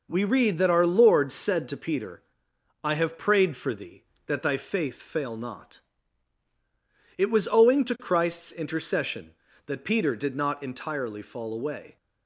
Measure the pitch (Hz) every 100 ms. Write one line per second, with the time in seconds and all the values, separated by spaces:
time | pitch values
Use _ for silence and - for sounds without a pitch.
0 | _ 175 302 262 233 160 180 170 175 185
1 | 233 165 139 - - 180 127 135 - 143
2 | 101 85 _ _ _ _ _ _ 151 151
3 | 160 - - 208 185 139 135 104 90 95
4 | _ _ - 143 151 139 - 190 147 -
5 | - 160 131 113 120 104 - - _ _
6 | _ _ _ _ _ _ _ _ _ _
7 | _ - 202 220 - 226 226 285 - 240
8 | - 170 170 170 - - 147 160 - 175
9 | 139 107 80 _ _ _ - 135 - 226
10 | 160 110 139 127 143 143 131 123 - 147
11 | 120 104 101 123 113 113 143 120 85 _
12 | _ _